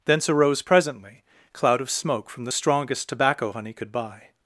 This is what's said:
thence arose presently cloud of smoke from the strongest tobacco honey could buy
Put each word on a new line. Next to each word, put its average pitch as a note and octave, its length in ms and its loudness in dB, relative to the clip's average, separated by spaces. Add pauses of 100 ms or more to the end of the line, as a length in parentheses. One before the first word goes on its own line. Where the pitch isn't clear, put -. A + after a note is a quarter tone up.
thence D#3 240 2
arose C#3+ 320 2
presently B2+ 640 0 (280)
cloud B2 300 2
of B2+ 80 -8
smoke C3 400 -4
from A#2+ 160 -12
the B2+ 60 -8
strongest C#3+ 600 -2
tobacco C3+ 440 0
honey A2 200 -12
could G#2+ 180 -12
buy G#2+ 380 -8 (160)